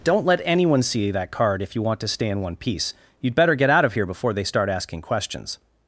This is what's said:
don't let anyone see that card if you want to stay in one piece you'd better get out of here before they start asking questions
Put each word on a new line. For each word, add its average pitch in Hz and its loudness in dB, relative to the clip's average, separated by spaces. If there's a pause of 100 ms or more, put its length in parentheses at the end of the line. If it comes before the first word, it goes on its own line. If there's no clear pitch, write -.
don't 170 2
let 175 2
anyone 170 4
see 107 0
that 92 -4
card 101 0
if 98 -8
you 113 -2
want 110 -2
to 113 -6
stay - -4
in 101 -2
one 87 -6
piece - -6 (260)
you'd 127 -4
better 170 4
get 135 2
out 156 6
of 110 -2
here 101 0
before 104 -2
they 98 -2
start 101 0
asking 90 -4
questions - -6 (280)